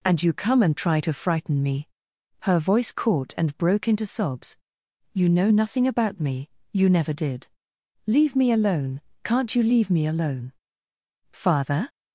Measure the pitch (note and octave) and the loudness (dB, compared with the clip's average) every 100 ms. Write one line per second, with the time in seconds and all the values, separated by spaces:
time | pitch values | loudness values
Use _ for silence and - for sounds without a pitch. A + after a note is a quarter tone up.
0 | F#3 E3 E3+ D#3+ G#3+ C4 F3+ D3+ F3 D#3 | 2 2 0 0 0 2 2 2 0 0
1 | D#3+ D3 - E3 - C#3+ C#3 C3+ - _ | -2 -4 -2 -4 -2 -2 -2 -4 -8 _
2 | _ _ _ _ - F3 D#3 A3 B3 - | _ _ _ _ -2 0 2 0 -2 -4
3 | A#3+ D#3+ C3+ - D#3+ - E3+ G#3 - G#3+ | -2 -2 -2 -4 -4 -2 -2 0 0 -2
4 | G#3+ - E3+ B2+ - - _ _ _ _ | -2 -2 -4 -4 -10 -14 _ _ _ _
5 | _ F#3+ F3 F3 G3+ G#3+ A3 B3+ B3+ A#3+ | _ -2 2 2 2 2 0 0 0 0
6 | A3 G3+ D3 C3 C#3 _ _ G3 F#3+ F3+ | -2 -2 -4 -4 -10 _ _ 0 4 4
7 | D#3 C#3+ D3 C3 - _ _ _ _ _ | 0 -2 -4 -4 -12 _ _ _ _ _
8 | - B3 D4+ C4 B3+ A3+ G#3 E3 C3+ C3+ | -2 2 2 2 2 2 2 0 -2 -6
9 | _ _ - A#3+ A#3+ B3 A3+ A#3+ G3+ E3+ | _ _ -2 -2 0 0 2 2 2 2
10 | D3+ D#3+ D#3+ C3 B2 _ _ _ _ _ | 2 0 -2 -4 -8 _ _ _ _ _
11 | _ _ _ - - D3 C#3 C#3+ B3+ _ | _ _ _ -4 0 0 0 -2 -4 _
12 | _ | _